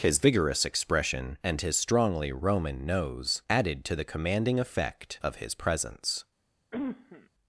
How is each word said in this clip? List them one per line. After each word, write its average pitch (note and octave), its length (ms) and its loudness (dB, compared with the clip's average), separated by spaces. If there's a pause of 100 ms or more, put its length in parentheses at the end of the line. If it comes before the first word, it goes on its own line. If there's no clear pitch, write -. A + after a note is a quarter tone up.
His D#2+ 160 4
vigorous E2 480 4
expression C#2 760 -2
and E2 180 0
his D#2+ 160 0
strongly F#2 540 2
Roman D2 560 0
nose C#2+ 600 -2
added F2+ 360 2
to E2+ 120 -2
the D#2 80 -4
commanding G#2+ 560 0
effect - 640 -4
of D2 120 -4
his - 180 -8
presence. - 720 -4 (1200)